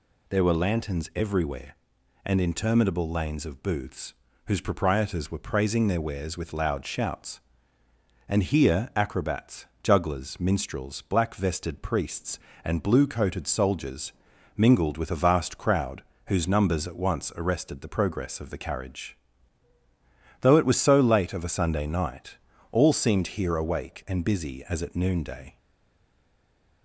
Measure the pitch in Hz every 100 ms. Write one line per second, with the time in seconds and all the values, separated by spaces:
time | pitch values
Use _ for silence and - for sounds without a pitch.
0 | _ _ _ 98 87 82 92 113 110 87
1 | - - 107 98 76 65 67 _ _ _
2 | _ _ - 95 87 82 110 117 104 87
3 | 80 82 78 76 73 67 98 78 65 -
4 | - _ _ _ - 98 - - 95 101
5 | 104 90 73 78 - 104 107 113 110 87
6 | 78 71 78 80 85 78 78 71 - -
7 | 104 - - - _ _ _ _ _ _
8 | _ _ - 104 87 151 120 85 117 107
9 | 104 95 78 71 - - - _ - 98
10 | 82 71 67 - 90 98 - 71 65 -
11 | _ 104 113 - 92 85 82 73 - 113
12 | 78 - - - - - 85 82 101 123
13 | 143 120 98 90 73 - 98 90 67 67
14 | - _ _ _ _ - 113 120 78 76
15 | 80 78 87 90 - - - 90 65 69
16 | _ _ - 95 85 101 98 80 82 85
17 | 92 78 - - 85 90 - 69 - -
18 | 101 80 65 - 69 - - 69 65 69
19 | - - _ _ _ _ _ _ _ _
20 | _ _ _ _ 131 156 131 120 - 139
21 | 123 107 87 95 87 - 85 76 73 85
22 | 82 69 - - _ _ _ 113 156 -
23 | 120 101 85 - 90 82 80 82 67 -
24 | - 92 87 98 78 65 - 82 78 87
25 | 90 90 71 62 65 _ _ _ _ _
26 | _ _ _ _ _ _ _ _